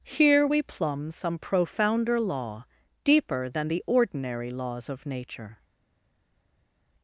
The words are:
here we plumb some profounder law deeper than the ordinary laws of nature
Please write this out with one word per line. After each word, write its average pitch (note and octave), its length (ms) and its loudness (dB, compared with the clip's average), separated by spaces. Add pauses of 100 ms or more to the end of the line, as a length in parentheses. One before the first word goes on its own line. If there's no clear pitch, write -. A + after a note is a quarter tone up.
here D4 440 4
we D4 180 2
plumb D3+ 480 -4
some E3+ 280 -4
profounder A3 800 0
law B2+ 440 -4 (380)
deeper C#3 460 2
than D3+ 200 -2
the E3 180 -2
ordinary C3 640 0
laws B2 400 -6
of C3 160 -8
nature B2 520 -8 (1500)